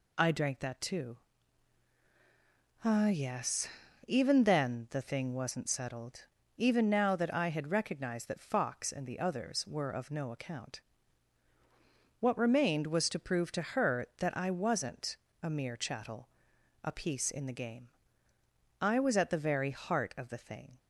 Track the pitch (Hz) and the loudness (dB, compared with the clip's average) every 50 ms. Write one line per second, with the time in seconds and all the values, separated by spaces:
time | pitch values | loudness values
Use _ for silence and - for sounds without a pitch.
0 | _ _ _ - 165 165 156 156 151 143 131 _ - 131 127 _ - - 196 175 | _ _ _ 2 4 4 4 2 0 -2 -2 _ -6 -8 -6 _ -6 -4 -4 -4
1 | 131 120 117 - _ _ _ _ _ _ _ _ _ _ _ _ _ _ _ _ | -4 -6 -10 -14 _ _ _ _ _ _ _ _ _ _ _ _ _ _ _ _
2 | _ _ _ _ _ _ _ _ _ _ _ _ _ _ _ _ - 226 214 208 | _ _ _ _ _ _ _ _ _ _ _ _ _ _ _ _ 2 2 4 6
3 | 214 214 196 151 135 127 127 123 123 - - - - - - - - - _ _ | 4 4 4 2 -2 -4 -4 -4 -4 -4 -4 -4 -4 -6 -10 -18 -20 -20 _ _
4 | - - 196 254 269 262 285 269 233 208 185 156 135 123 120 117 117 - - 139 | -6 2 2 4 6 8 8 8 8 8 6 6 4 2 0 -4 -6 -4 -4 -4
5 | - - 143 135 131 127 127 131 131 123 - 127 117 - - - 127 120 123 117 | -2 -2 -2 -2 -2 -2 -2 -2 -4 -4 -4 -4 -4 -4 -4 -4 -4 -8 -8 -10
6 | 117 120 - - - _ _ _ _ _ _ - 226 254 233 240 226 208 208 208 | -12 -12 -14 -18 -20 _ _ _ _ _ _ 2 2 4 4 4 4 4 4 4
7 | 208 196 190 165 175 160 - 170 170 170 151 160 139 147 185 214 214 - 180 135 | 4 2 2 2 0 0 0 -2 -2 0 -2 -4 -2 0 -2 -2 0 -2 -6 -6
8 | 135 120 117 117 - - - - - - - 208 156 120 123 _ - - - 139 | -6 -6 -6 -8 -8 -8 -10 -10 -6 -2 0 0 0 0 -4 _ -8 -8 -6 -6
9 | 135 123 123 - 165 185 147 120 - - - - - - 147 151 143 135 - 123 | -8 -8 -6 -2 -2 -2 -2 -4 -8 -6 -6 -6 -6 -4 -6 -4 -4 -4 -4 -6
10 | 131 - 147 151 139 120 117 - - - 170 127 - - - - _ _ _ _ | -6 -6 -6 -6 -6 -6 -8 -10 -10 -10 -10 -10 -10 -14 -18 -18 _ _ _ _
11 | _ _ _ _ _ _ _ _ _ _ _ _ _ _ _ _ _ _ _ _ | _ _ _ _ _ _ _ _ _ _ _ _ _ _ _ _ _ _ _ _
12 | _ _ _ _ - 247 226 - 233 233 247 285 294 196 151 151 151 156 160 165 | _ _ _ _ 0 2 2 4 4 4 6 6 6 4 4 2 0 2 0 0
13 | 160 - - 170 _ - 185 175 170 - - 180 151 - - 262 240 156 123 123 | 0 0 -2 -4 _ 0 0 0 0 0 -4 -6 -6 -2 0 2 2 2 2 0
14 | - - _ - 185 175 - - 180 190 185 175 190 226 240 - - 120 - - | -4 -8 _ -2 -2 -2 -2 -2 -2 -2 -2 0 0 0 0 0 -2 -6 -8 -8
15 | - - - _ _ _ _ _ - 165 156 147 135 123 120 - - - 147 110 | -10 -10 -10 _ _ _ _ _ -4 -2 -2 -2 -2 -4 -4 -4 -4 -4 -4 -6
16 | 104 - 113 120 123 _ _ _ _ _ _ _ _ _ _ _ - - - - | -6 -10 -10 -12 -12 _ _ _ _ _ _ _ _ _ _ _ -6 -6 -6 -2
17 | - 170 139 123 - - - 147 139 131 123 127 123 117 113 123 123 120 _ _ | -4 -4 -2 0 -2 -4 -2 -4 -6 -6 -6 -6 -8 -8 -10 -14 -18 -20 _ _
18 | _ _ _ _ _ _ _ _ _ _ _ _ _ _ _ _ 190 202 226 254 | _ _ _ _ _ _ _ _ _ _ _ _ _ _ _ _ 0 2 2 4
19 | 269 269 226 202 170 - - 156 147 156 147 135 135 139 131 - - - 180 147 | 2 4 4 4 4 4 0 0 2 2 2 2 0 -2 -4 -8 -4 0 0 0
20 | 117 - - - 127 117 120 117 - - 107 - - - 123 - _ | 0 -2 -6 -12 -10 -10 -10 -12 -10 -14 -14 -14 -14 -18 -20 -20 _